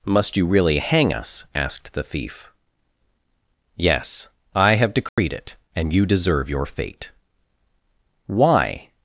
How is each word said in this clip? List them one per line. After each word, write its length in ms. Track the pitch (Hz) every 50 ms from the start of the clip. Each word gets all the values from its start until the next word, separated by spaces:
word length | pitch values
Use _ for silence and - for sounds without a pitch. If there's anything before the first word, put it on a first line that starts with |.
| _
"Must 300 | 101 98 104 104 - -
you 120 | 101 90
really 320 | 85 98 98 90 82 76 71
hang 340 | - - 160 160 147 95
us?" 340 | - 55 - - - - - _ _
asked 400 | 73 69 69 - - _ - -
the 80 | -
thief. 480 | 71 - - 73 60 - - - - - _ _ _ _ _ _ _ _ _ _ _ _ _ _ _ _ _ _ _ _ _ _ _ _ _
"Yes; 520 | - 87 85 76 64 - - - - - - _ _ _ _ _
I 200 | 98 95 104 110
have 180 | 110 120 104
decreed 400 | - 131 - - _ - 92 76
it, 240 | - - _ - - _ _ _ _
and 160 | 87 80 80
you 140 | 80 95 101
deserve 460 | 92 101 92 87 92 80 71 67 69
your 160 | 71 69 69
fate." 460 | - - - 55 50 - _ - - _ _ _ _ _ _ _ _ _ _ _ _ _ _ _ _ _ _ _ _ _ _ _
"Why?" 640 | - 98 107 135 165 156 98 65 52 - - - _ _ _